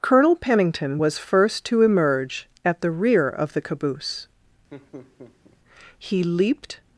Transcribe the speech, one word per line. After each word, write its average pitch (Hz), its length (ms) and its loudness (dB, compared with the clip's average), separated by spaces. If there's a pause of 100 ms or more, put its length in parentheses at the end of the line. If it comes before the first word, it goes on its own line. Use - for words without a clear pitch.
Colonel 285 340 4
Pennington 170 640 0
was 151 220 0
first - 460 0
to 226 160 0
emerge 151 680 0 (140)
at 175 180 -2
the 170 100 -2
rear 175 380 2
of - 240 -4
the 151 80 -2
caboose. - 680 -8 (1700)
He 185 240 -2
leaped 175 580 -2 (180)